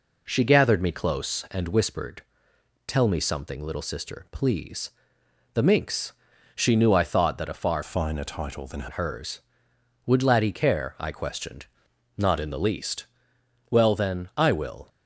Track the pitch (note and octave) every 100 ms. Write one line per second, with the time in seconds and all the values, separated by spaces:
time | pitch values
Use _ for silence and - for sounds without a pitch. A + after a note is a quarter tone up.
0 | _ _ - - A#2 C#3+ B2 G2 F2+ -
1 | F2 C#2+ - - - F#2+ E2+ G#2+ - -
2 | - - _ _ _ _ _ _ - C3+
3 | A#2 E2+ - D2+ C#2 C#2+ D2+ D2+ - D#2
4 | - - - - C3+ F2+ - - - _
5 | _ _ _ _ _ - C3+ G3+ - -
6 | - _ _ _ _ - - A2+ A2+ F#2
7 | E2+ G2 E2+ C2+ D2 - F2+ D#2 - F2+
8 | D#2+ D2+ D2 - D2 D2 C2 D2 - -
9 | E2 A#1 - - _ _ _ _ _ _
10 | - B2+ C3 A#2 G#2+ - D3 F2 C2+ -
11 | D#2 - - - - - - _ _ _
12 | _ - G2+ D#2 D2+ C#2+ G2+ F#2+ - -
13 | - _ _ _ _ _ _ A#2 A2+ G2+
14 | G2 F2+ F2+ - D#3 E2+ C2+ G#1 - _